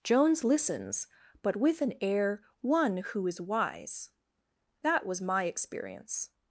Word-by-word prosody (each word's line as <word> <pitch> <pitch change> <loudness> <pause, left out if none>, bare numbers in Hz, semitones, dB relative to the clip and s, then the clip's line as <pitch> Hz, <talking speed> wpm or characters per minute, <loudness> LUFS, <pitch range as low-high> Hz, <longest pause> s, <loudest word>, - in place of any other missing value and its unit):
Jones 290 +6 +5
listens, 290 +6 +1 0.3
but - - +1
with 315 +2 +3
an 275 -5 +1
air 200 +1 +1 0.2
one 270 - +3
who 190 +1 -3
is 175 0 -3
wise. 210 +6 -3 0.7
That 320 +1 +3
was 185 0 -3
my 190 0 +1
experience. 435 - -5
225 Hz, 130 wpm, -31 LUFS, 190-305 Hz, 0.7 s, Jones